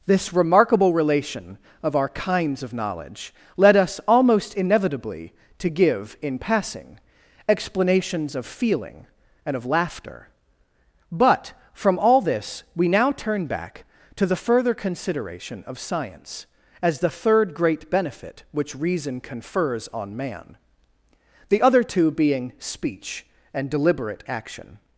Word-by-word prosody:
This 195 0 +2
remarkable 190 +3 +6
relation 145 - -1 0.2
of 155 -1 -1
our 135 -1 +2
kinds 165 -7 -2
of 125 - -10
knowledge 105 -7 -8 0.2
led 200 +2 +8
us 195 0 +3
almost 220 -3 +5
inevitably 145 - -1 0.3
to 180 - -1
give, 155 - +1
in 140 -4 -5
passing, 220 - -3 0.5
explanations 185 -6 0
of 130 - -6
feeling 235 -5 -3 0.4
and 145 -3 -3
of 125 -1 -7
laughter, 165 +6 -3 0.8
but - - +3 0.2
from 195 -3 +1
all 250 +5 +6
this - - -4
we 175 +1 +2
now 215 +10 +4
turn 215 -8 -4
back - - -8 0.3
to 200 - +1
the 185 -1 0
further 240 +5 +2
consideration 175 - -7
of - - -11
science - - -7 0.4
as 170 -6 0
the 175 - +1
third 220 +1 +2
great 155 -2 -1
benefit 180 -8 -4
which 145 -1 -4
reason 150 -3 -3
confers 125 - -4
on 100 +1 -9
man, 135 +1 -9 0.9
the 200 +1 +3
other 255 -1 +7
two 175 -7 +2
being 140 -5 0
speech - - -7 0.3
and 135 0 -4
deliberate 150 -6 0
action. - - -10
170 Hz, 130 wpm, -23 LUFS, 140-200 Hz, 0.9 s, led